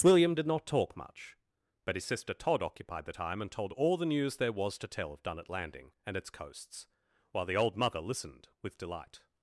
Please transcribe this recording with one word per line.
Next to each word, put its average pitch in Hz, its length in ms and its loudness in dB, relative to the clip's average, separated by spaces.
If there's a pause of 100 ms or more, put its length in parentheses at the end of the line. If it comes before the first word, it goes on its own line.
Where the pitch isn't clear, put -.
William 175 320 10
did 151 120 0
not 160 180 0
talk 127 320 0
much, - 400 -14 (480)
but 92 100 -2
his 92 100 -4
sister - 280 -4
Todd 139 300 0
occupied 82 420 -8
the 85 80 -8
time 90 300 -4
and 101 100 -6
told 101 220 -6
all 165 240 2
the 170 80 -2
news 143 320 0
there 120 160 0
was 98 260 -2
to - 80 -10
tell 78 260 -6
of 73 100 -16
Dunnet 82 260 -8
Landing 76 440 -8 (120)
and 101 100 -6
its 95 140 -6
coasts, - 580 -14 (440)
while 92 140 -2
the 92 120 2
old 107 200 2
mother 117 240 0
listened 82 480 -8 (120)
with - 160 -10
delight. 85 480 -10 (180)